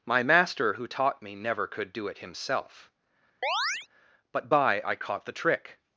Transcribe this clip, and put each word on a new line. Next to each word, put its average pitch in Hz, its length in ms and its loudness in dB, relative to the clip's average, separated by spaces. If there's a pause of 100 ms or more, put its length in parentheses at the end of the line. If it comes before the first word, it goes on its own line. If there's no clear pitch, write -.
My 123 180 4
master 147 500 4
who 117 140 -6
taught 135 340 0
me 101 140 -14
never 104 320 -2
could 98 260 -8
do 107 140 -4
it 90 120 -8
himself, - 720 -6 (1400)
but 123 200 -4
by 127 340 4
I 101 120 -2
caught - 300 -6
the 117 60 -8
trick. - 460 -2 (180)